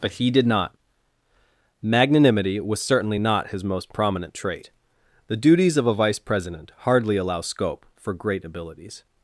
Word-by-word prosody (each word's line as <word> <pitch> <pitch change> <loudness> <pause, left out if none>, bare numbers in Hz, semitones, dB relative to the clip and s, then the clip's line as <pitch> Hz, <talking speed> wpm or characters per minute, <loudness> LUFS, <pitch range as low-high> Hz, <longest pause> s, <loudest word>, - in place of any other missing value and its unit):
But - - -3
he 125 0 0
did 130 -1 +4
not. 105 -7 +1 1.1
Magnanimity 115 -4 +4
was 105 +1 -4
certainly 105 -5 0
not 105 -1 0
his 100 -3 -8
most 95 -3 -5
prominent 95 -7 -3
trait. - - -8 0.6
The 110 - -3
duties 165 +6 +5
of 135 - +2
a 120 - +3
vice 105 -1 +1
president 90 -7 -6
hardly 120 -5 +2
allow 90 -3 -3
scope - - -5
for 105 - -6
great 95 +1 -5
abilities. 80 -1 -14
105 Hz, 155 wpm, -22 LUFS, 95-120 Hz, 1.1 s, duties